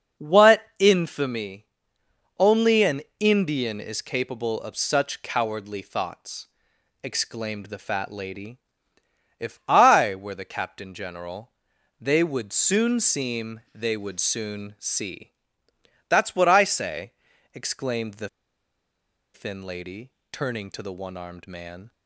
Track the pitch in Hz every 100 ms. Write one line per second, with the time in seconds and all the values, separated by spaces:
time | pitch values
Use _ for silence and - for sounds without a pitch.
0 | _ _ 151 190 214 220 - _ 196 185
1 | 165 - 135 117 101 101 _ _ _ _
2 | _ _ _ - 196 220 226 220 196 139
3 | - _ 214 208 160 143 120 104 101 110
4 | - 127 127 120 117 110 107 - - 143
5 | 143 - - 123 110 107 101 101 - 110
6 | 90 85 - - - _ _ _ _ _
7 | 135 - - 117 110 104 101 104 - 101
8 | 98 104 95 95 104 127 _ _ _ _
9 | _ _ _ _ 113 - - 165 254 196
10 | 113 95 101 92 95 - 95 - 95 92
11 | 92 87 87 95 117 _ _ _ _ _
12 | 120 156 165 135 104 - - 202 233 240
13 | 208 143 127 117 113 113 _ 113 113 110
14 | 101 92 - 117 107 104 104 104 - -
15 | 104 80 - _ _ _ _ _ _ _
16 | _ 180 220 185 175 190 196 - 95 78
17 | 104 _ _ _ _ 131 - - 135 117
18 | 110 101 104 _ _ _ _ _ _ _
19 | _ _ _ _ 110 98 95 90 90 98
20 | 131 _ _ - 135 113 98 - 98 92
21 | 92 90 87 87 95 87 87 90 110 _